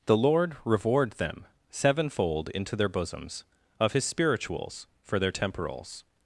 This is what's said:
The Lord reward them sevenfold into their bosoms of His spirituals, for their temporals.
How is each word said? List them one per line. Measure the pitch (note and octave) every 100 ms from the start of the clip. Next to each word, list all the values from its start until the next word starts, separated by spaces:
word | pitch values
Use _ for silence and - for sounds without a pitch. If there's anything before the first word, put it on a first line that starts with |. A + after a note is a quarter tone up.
| -
The | A2
Lord | C3 D#3+ F3 D3
reward | - A2 A2 C3 B2+
them | - D#2 - - _ _
sevenfold | - C#3 C#3+ D3+ - F2+ D#2 D#2
into | - G2
their | G#2+ G#2
bosoms | F2+ E2+ D2+ D2 - - _ _ _
of | A2
His | C#3
spirituals, | - - D#3+ A#2 - E2+ - - - _
for | - G2+
their | F#2+
temporals. | - G2 F#2+ D#2 C2 - - _ _